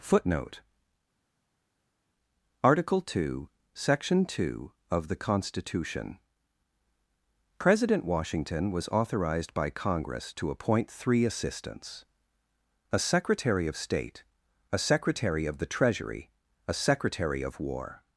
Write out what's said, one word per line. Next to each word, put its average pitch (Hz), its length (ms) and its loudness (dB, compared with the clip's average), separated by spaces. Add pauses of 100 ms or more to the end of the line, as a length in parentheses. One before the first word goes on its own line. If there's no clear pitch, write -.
Footnote: 85 600 2 (2000)
Article 165 380 4
two, 71 480 -2 (260)
Section 180 520 2
two, 65 460 -4 (200)
of 82 160 0
the 92 80 -2
Constitution. 90 1040 -4 (1400)
President 214 460 4
Washington 85 680 0
was 87 180 -2
authorized 87 640 0
by 76 160 0
Congress 78 640 -4
to 80 160 -4
appoint 110 400 0
three 120 340 0
assistants: - 800 -6 (880)
a 101 80 4
Secretary 120 680 2
of 76 80 -4
State, - 480 -4 (480)
a 101 60 0
Secretary 95 680 0
of 73 120 -4
the 80 80 -2
Treasury, 57 640 -2 (380)
a - 60 -2
Secretary 85 680 0
of 67 160 -6
War. 65 460 -8 (140)